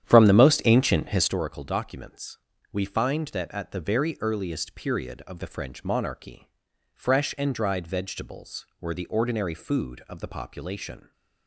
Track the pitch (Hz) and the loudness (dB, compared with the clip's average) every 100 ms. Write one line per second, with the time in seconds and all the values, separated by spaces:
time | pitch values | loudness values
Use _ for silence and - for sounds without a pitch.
0 | _ 117 107 101 143 - - 117 - 80 | _ 8 10 10 8 6 4 4 4 0
1 | - 98 - 92 80 - 71 98 113 131 | 0 -2 0 -2 -4 -8 -6 -6 -6 -14
2 | 110 - - - _ _ _ 104 98 - | -14 -16 -18 -18 _ _ _ -6 -2 0
3 | 127 151 156 95 85 101 92 98 80 113 | 0 -2 -4 -6 -6 -8 -8 -6 -2 -2
4 | 160 - 110 107 92 80 - - 139 113 | -2 -2 -4 -2 -4 -6 -8 -8 -4 -4
5 | 64 62 - 90 85 - 67 64 92 117 | -4 -12 -12 -10 -8 -8 -8 -8 -4 -2
6 | 87 62 - - _ _ _ _ _ _ | -2 -8 -16 -20 _ _ _ _ _ _
7 | - 131 147 - 143 117 104 95 85 90 | 0 0 0 -4 -4 -2 -2 -2 -2 -6
8 | 95 - - 50 - - _ _ 82 82 | -4 -10 -10 -12 -14 -16 _ _ -6 -4
9 | - 107 120 113 92 85 - 143 65 62 | -2 0 0 0 -2 -4 -4 -2 -2 -8
10 | - 87 - - 62 - 78 101 - 58 | -14 -12 -10 -8 -10 -10 -10 -8 -10 -14
11 | _ _ _ _ | _ _ _ _